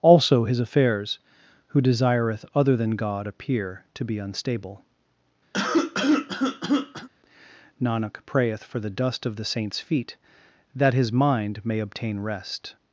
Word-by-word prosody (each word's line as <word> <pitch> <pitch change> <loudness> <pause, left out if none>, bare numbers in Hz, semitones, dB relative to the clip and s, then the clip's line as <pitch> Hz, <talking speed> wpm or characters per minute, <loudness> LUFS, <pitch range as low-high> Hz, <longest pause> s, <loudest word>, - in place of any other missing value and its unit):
Also 145 -7 +9
his 120 +1 0
affairs 115 -4 +2 0.5
who 140 - +3
desireth 120 -3 +2
other 140 -2 +5
than 110 -2 0
God 105 -1 -4
appear 100 -4 -5
to - - -6
be 115 -3 -4
unstable. 100 -1 -6 3.0
Nanak 115 -3 -1
prayeth 115 -5 0
for 120 - -7
the 105 -2 -6
dust 130 +4 -2
of 115 -4 -4
the 110 - -7
saints 110 -3 -2
feet 150 -8 -3 0.6
that 135 -1 +5
his 125 -3 +2
mind 120 -6 +2
may 110 -1 -1
obtain 105 0 -5
rest. 105 -2 -7
115 Hz, 125 wpm, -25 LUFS, 105-130 Hz, 3.0 s, Also